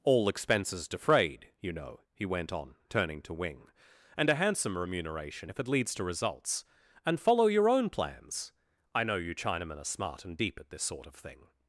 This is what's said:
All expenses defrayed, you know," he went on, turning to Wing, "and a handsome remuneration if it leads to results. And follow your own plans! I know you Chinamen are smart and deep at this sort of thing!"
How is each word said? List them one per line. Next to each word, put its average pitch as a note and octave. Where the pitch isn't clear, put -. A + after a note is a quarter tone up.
All B2
expenses F#2+
defrayed, F#2
you F#2
know," D2+
he -
went F2+
on, C#2+
turning D#2+
to E2+
Wing, E2
"and D#3
a D3
handsome E3
remuneration E2+
if -
it B2
leads C3
to G2+
results. F2+
And E3
follow A#3
your G#3
own B3
plans! -
I A#2
know A2
you E2+
Chinamen E2+
are D2
smart E2+
and F2
deep F#2
at -
this D2
sort C#2
of -
thing!" -